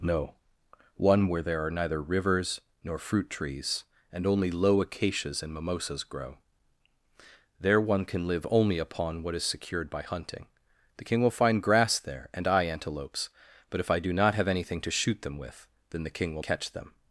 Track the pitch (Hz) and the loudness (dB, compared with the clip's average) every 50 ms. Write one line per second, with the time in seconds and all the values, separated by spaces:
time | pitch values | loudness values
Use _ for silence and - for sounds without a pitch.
0 | - 87 85 78 71 - _ _ _ _ _ _ _ _ - _ _ _ _ - | 2 2 0 0 -2 -4 _ _ _ _ _ _ _ _ -20 _ _ _ _ 2
1 | - 98 98 101 101 92 87 85 82 85 82 80 78 80 82 85 87 80 78 78 | 6 6 8 6 6 4 2 0 0 -2 -2 0 -2 -2 -2 -2 -2 0 -2 -4
2 | 71 73 90 95 92 98 92 92 90 - - - _ _ _ _ - 82 82 78 | -2 0 -2 0 2 2 2 2 0 -4 -6 -8 _ _ _ _ -8 -8 -8 -8
3 | - - - 104 - - - - 80 71 67 69 - - - - - _ _ _ | -4 0 0 0 0 -2 -6 -6 -6 -6 -6 -6 -6 -6 -6 -6 -8 _ _ _
4 | _ _ - 90 92 98 101 101 92 90 85 85 92 101 101 98 92 - - - | _ _ -8 -2 2 2 2 4 2 0 0 2 4 4 6 4 2 0 -2 -2
5 | 110 98 - - - 73 71 - 80 78 78 80 80 87 90 85 - - 73 73 | -2 0 0 -2 -6 -6 -6 -6 -8 -8 -8 -6 -4 -4 -4 -4 -4 -6 -8 -8
6 | - _ - 67 65 65 67 _ _ _ _ _ _ _ _ _ _ _ _ _ | -8 _ -10 -10 -10 -10 -12 _ _ _ _ _ _ _ _ _ _ _ _ _
7 | _ _ _ - - - - _ _ _ _ _ 87 95 104 107 110 107 104 95 | _ _ _ -20 -20 -20 -20 _ _ _ _ _ 2 4 4 4 4 4 0 0
8 | 95 - - 92 85 87 90 85 - - 117 113 110 104 92 82 80 - - - | 0 -2 -4 -4 0 0 -2 -2 0 2 4 4 4 4 2 0 -2 -4 -4 -4
9 | 85 80 82 82 80 85 85 85 - - - 73 - - 92 87 80 73 - 76 | -4 -4 -4 -6 -6 -4 -4 -4 -4 -4 -6 -6 -8 -6 -6 -6 -4 -4 -8 -8
10 | - - 90 85 80 - - - - _ _ _ _ _ _ _ _ _ _ - | -6 -6 -8 -8 -8 -10 -12 -14 -14 _ _ _ _ _ _ _ _ _ _ -16
11 | - - 117 117 120 120 - - 120 117 113 107 92 104 107 113 117 113 - - | -4 -2 0 4 4 2 4 4 4 4 4 4 4 4 6 6 6 4 0 -4
12 | - - 67 65 - - - - 85 90 95 95 87 85 80 80 - 82 76 73 | -4 -8 -10 -10 -12 -10 -8 -4 0 4 4 4 4 2 -2 -4 -6 -8 -6 -8
13 | 69 69 - - - - _ _ - - - - _ _ - 92 87 - 87 87 | -10 -8 -8 -8 -8 -8 _ _ -20 -20 -20 -20 _ _ -4 -4 0 2 0 2
14 | 82 92 87 92 101 107 104 107 95 98 95 90 85 - 90 82 - 82 - - | 2 0 2 4 4 4 4 2 2 2 2 0 -2 -4 -6 -6 -4 -2 -2 0
15 | - 123 107 - - 73 71 71 67 58 - - - _ _ _ _ _ - 82 | 0 0 -2 -2 -6 -8 -8 -8 -10 -12 -14 -18 -20 _ _ _ _ _ -8 -6
16 | 80 78 - - 92 82 78 78 76 - 82 - - - _ - - - _ _ | -6 -6 -4 -4 -4 -4 -4 -6 -2 -2 -2 -2 -4 -10 _ -12 -14 -14 _ _
17 | _ _ | _ _